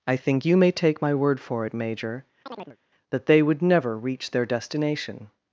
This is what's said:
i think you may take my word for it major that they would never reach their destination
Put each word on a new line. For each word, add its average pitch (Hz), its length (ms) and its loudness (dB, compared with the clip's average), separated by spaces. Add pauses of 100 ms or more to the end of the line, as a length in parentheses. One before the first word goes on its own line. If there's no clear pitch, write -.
i 131 80 0
think 135 320 0
you 170 100 4
may 180 160 6
take 160 320 0
my 147 140 0
word 139 240 0
for 113 260 -6
it 110 80 -6
major 113 540 -8 (840)
that 131 160 -4
they 156 160 6
would 151 200 0
never 151 360 2
reach 131 340 -8
their 123 140 0
destination 123 840 -4 (240)